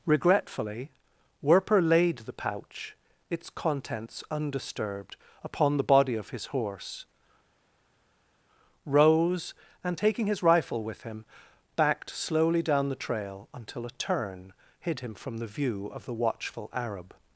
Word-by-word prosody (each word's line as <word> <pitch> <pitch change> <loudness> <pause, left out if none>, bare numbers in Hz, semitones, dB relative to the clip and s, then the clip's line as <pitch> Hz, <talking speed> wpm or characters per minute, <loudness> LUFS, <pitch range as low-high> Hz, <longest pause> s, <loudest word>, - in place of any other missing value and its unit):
Regretfully 150 - +2 0.5
Werper 190 +7 +6
laid 165 -3 +4
the 110 - -11
pouch, - - -7 0.3
its 170 0 -5
contents 135 -8 -4
undisturbed, 135 - -4 0.3
upon 145 0 +1
the 135 - +2
body 135 -3 +6
of 105 -2 -6
his 120 -5 -7
horse, 105 -9 -5 1.8
rose, 160 +4 +5 0.3
and 180 -1 -2
taking 215 +3 +1
his 210 -3 -1
rifle 165 -9 +4
with 110 0 -8
him, 110 -1 -10 0.5
backed - - +2
slowly 165 +1 +2
down 140 -3 +2
the 135 - -2
trail 100 -5 -6
until 120 0 -9
a 120 - -7
turn 95 -7 -4 0.3
hid 160 -7 -3
him 120 -4 -8
from 115 +2 -8
the 115 - -5
view 105 -4 -3
of - - -11
the 120 - -6
watchful 115 -1 -3
Arab. 105 -7 -6
135 Hz, 130 wpm, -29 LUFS, 110-165 Hz, 1.8 s, Werper